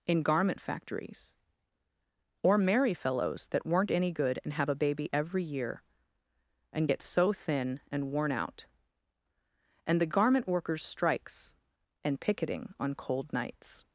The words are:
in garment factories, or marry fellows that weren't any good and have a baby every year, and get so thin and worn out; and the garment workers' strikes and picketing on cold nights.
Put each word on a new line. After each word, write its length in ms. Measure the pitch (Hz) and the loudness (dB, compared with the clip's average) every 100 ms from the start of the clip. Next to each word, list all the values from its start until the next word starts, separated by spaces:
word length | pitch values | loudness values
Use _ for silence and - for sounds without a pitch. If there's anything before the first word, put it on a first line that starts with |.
| - | 0
in 160 | 170 | 0
garment 360 | 151 156 190 - | 2 2 2 -2
factories, 760 | - - - - - - - _ _ _ _ _ _ _ _ _ _ _ | -6 -8 -6 -8 -8 -16 -20 _ _ _ _ _ _ _ _ _ _ _
or 160 | 180 208 | 4 4
marry 360 | 185 220 269 | 4 4 2
fellows 540 | 175 131 127 82 - - | 0 -2 0 0 -4 -4
that 140 | - | -4
weren't 260 | 160 170 202 | 2 0 2
any 200 | 180 180 | 0 0
good 280 | 160 131 127 | 0 -2 -2
and 100 | 156 | -4
have 160 | 147 143 | -2 -2
a 60 | |
baby 340 | 143 147 147 147 | 2 0 0 -2
every 320 | 147 160 185 | -2 -2 -4
year, 400 | 165 139 117 - _ _ _ _ _ _ _ _ _ | -2 -4 -4 -8 _ _ _ _ _ _ _ _ _
and 160 | 156 | -2
get 160 | 156 - | 0 0
so 320 | - - 185 | 0 2 2
thin 460 | 202 - 143 127 127 _ | 2 -2 -2 -2 -4 _
and 200 | 143 139 | -4 -2
worn 200 | 143 151 | -2 0
out; 340 | 120 82 - - _ _ _ _ _ _ _ _ _ _ _ - | -2 -4 -8 -20 _ _ _ _ _ _ _ _ _ _ _ 0
and 120 | 170 | 2
the 60 | |
garment 420 | 165 190 226 262 262 | 4 4 4 4 2
workers' 380 | 180 - 156 | -2 0 -4
strikes 680 | - - 170 123 - - - _ _ _ _ _ | -6 0 0 0 -4 -18 -20 _ _ _ _ _
and 180 | 151 139 | -4 0
picketing 540 | - 208 160 87 - - | -2 -2 -2 -4 -8 -6
on 160 | 139 | -4
cold 380 | 139 - 131 - | -4 -4 -4 -2
nights. 520 | 123 123 - - - - | -4 -4 -10 -20 -20 -20